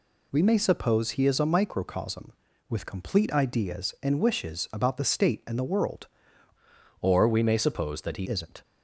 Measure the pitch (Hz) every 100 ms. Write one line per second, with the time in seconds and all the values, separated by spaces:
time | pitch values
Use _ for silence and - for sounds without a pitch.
0 | _ _ _ 139 196 220 - 170 120 113
1 | 113 - 135 131 151 170 208 - 90 92
2 | 95 - - - _ _ _ 113 - 95
3 | - 202 214 147 131 120 98 85 90 -
4 | 139 143 226 - 82 85 - 104 123 131
5 | 127 - 185 110 - 117 131 196 127 -
6 | - _ _ _ _ _ _ _ _ _
7 | 95 92 113 110 113 110 151 - 76 73
8 | 85 80 95 95 - - _ _